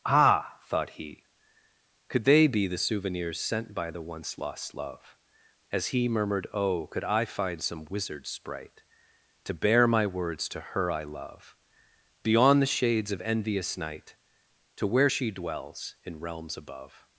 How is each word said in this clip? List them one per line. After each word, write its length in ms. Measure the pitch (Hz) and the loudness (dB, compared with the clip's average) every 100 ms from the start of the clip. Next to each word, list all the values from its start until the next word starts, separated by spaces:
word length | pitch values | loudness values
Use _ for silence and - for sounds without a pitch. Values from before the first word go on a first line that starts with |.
"Ah," 540 | - 143 139 87 - - | 2 6 6 4 0 -16
thought 280 | - 82 76 | -4 -2 -2
he, 340 | - 76 - _ _ _ _ _ _ _ _ _ | -8 -12 -12 _ _ _ _ _ _ _ _ _
"could 160 | 123 | 2
they 240 | 110 151 151 | 6 8 8
be 180 | 110 | 4
the 140 | 98 87 | 0 0
souvenirs 600 | - 107 92 90 85 82 | 0 0 -2 -2 -4 -4
sent 360 | - 110 - | -2 -4 -4
by 160 | 104 85 | -6 -6
the 100 | 82 | -6
once 380 | 82 80 80 - | -8 -8 -10 -6
lost 340 | 73 73 - | -8 -6 -10
love," 420 | - 71 67 - - _ _ _ _ _ | -8 -8 -10 -18 -20 _ _ _ _ _
as 160 | 98 - | -4 0
he 220 | 127 123 | 0 2
murmured 380 | 113 104 98 90 | 0 2 0 -2
"Oh, 360 | 107 98 90 78 | 0 2 0 -2
could 160 | - | -6
I 220 | 95 107 | 0 0
find 360 | 117 - 95 85 | 0 -4 -4 -4
some 240 | - 82 | -6 -8
wizard 400 | 78 101 - 73 | -6 -6 -6 -8
sprite, 560 | - - - 67 69 _ _ _ _ _ _ _ | -10 -12 -10 -10 -12 _ _ _ _ _ _ _
To 80 | - | -8
bear 340 | 85 104 117 120 | -2 4 6 6
my 200 | 113 104 | 4 2
words 420 | 92 87 80 - | -2 -4 -4 -8
to 120 | 82 | -8
her 280 | - 101 90 | -6 -2 -2
I 140 | 80 | -2
love, 520 | 73 73 71 - - _ _ _ _ _ _ _ | -6 -10 -12 -14 -20 _ _ _ _ _ _ _
Beyond 400 | 113 113 131 143 | 2 6 8 8
the 100 | 135 | 4
shades 380 | - 120 113 101 | 2 2 0 -2
of 100 | 95 | -4
envious 560 | 101 113 107 98 90 - | 0 0 0 -2 -2 -6
night, 380 | 80 78 - - _ _ _ _ _ - | -6 -8 -14 -20 _ _ _ _ _ -4
To 100 | 104 | 0
where 240 | 120 139 | 4 2
she 220 | - 120 | 2 -4
dwells 640 | 98 85 76 69 - - - - | -4 -6 -6 -8 -12 -14 -12 -12
in 160 | 80 | -8
realms 340 | 85 82 80 - | -8 -8 -10 -12
above!" 500 | 71 67 69 - _ | -12 -14 -14 -20 _